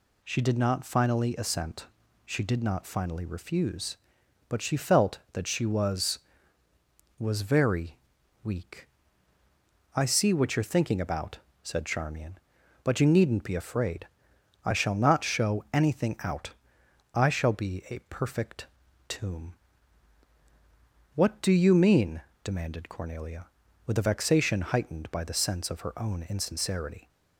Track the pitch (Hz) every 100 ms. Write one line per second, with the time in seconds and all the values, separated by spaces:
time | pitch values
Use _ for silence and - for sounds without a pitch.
0 | _ _ - - 123 120 120 127 - 123
1 | 120 120 120 120 107 - 82 - - _
2 | _ _ - - 98 120 113 92 - 104
3 | 90 82 85 87 - 175 139 - - -
4 | _ _ _ _ _ 120 - 147 - 170
5 | 98 - _ - 90 - 113 107 101 92
6 | 92 - _ _ _ _ _ _ _ _
7 | _ _ 110 107 101 147 131 87 85 -
8 | _ _ _ _ 110 90 - - - _
9 | _ _ _ _ _ _ _ _ _ -
10 | 135 - 208 170 127 - 110 175 160 95
11 | 87 82 80 - _ _ - 82 78 -
12 | 78 78 78 95 _ _ _ _ - 127
13 | 147 170 170 110 - 87 - 120 110 82
14 | - _ _ _ _ _ 110 107 107 101
15 | 127 160 - - 107 104 - 143 156 -
16 | 117 - 98 69 - - _ _ _ _
17 | _ 117 135 - 123 110 101 92 - 120
18 | _ - 127 - 110 - - _ _ _
19 | _ - 98 82 85 - _ _ _ _
20 | _ _ _ _ _ _ _ _ _ _
21 | _ 147 202 - 190 185 185 180 196 175
22 | 87 82 - _ - 95 82 82 80 -
23 | 85 80 80 82 - _ _ _ - 113
24 | 107 107 - 160 - 101 82 123 - 80
25 | 78 85 82 - - 90 - 85 - -
26 | 113 90 82 101 - - - 92 76 -
27 | _ _ _